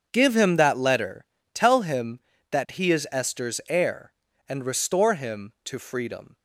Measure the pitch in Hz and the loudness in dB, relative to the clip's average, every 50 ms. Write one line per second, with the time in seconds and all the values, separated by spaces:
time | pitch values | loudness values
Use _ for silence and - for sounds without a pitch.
0 | _ _ - 226 269 277 226 226 214 185 175 160 151 143 120 127 131 131 131 117 | _ _ 2 2 4 4 4 4 4 4 6 4 4 4 4 2 2 2 2 2
1 | 104 92 98 - _ _ _ _ _ _ _ - 208 240 254 262 208 165 143 127 | 0 -6 -10 -14 _ _ _ _ _ _ _ 2 4 4 4 4 2 -2 -2 -2
2 | 117 117 117 - _ _ _ _ _ _ - 143 123 - - - 185 175 165 151 | -4 -6 -8 -12 _ _ _ _ _ _ -4 -4 -4 -4 -6 -2 2 2 2 2
3 | 139 - 139 131 123 - - - 123 120 107 - - - 151 180 175 120 101 - | 0 -4 -4 -4 -4 -4 -6 -6 -6 -6 -6 -8 -6 -2 0 0 0 0 -2 -6
4 | - - _ _ _ _ _ _ _ - 139 139 127 131 127 - - - 190 180 | -16 -20 _ _ _ _ _ _ _ -8 -8 -6 -4 -4 -4 -4 -2 -2 0 2
5 | 208 233 214 147 135 117 110 104 101 98 _ _ _ - - 113 - - - 123 | 2 2 2 -2 -6 -8 -8 -10 -12 -16 _ _ _ -12 -12 -12 -12 -8 -6 -6
6 | 120 110 98 95 101 - - _ | -6 -6 -8 -12 -14 -20 -20 _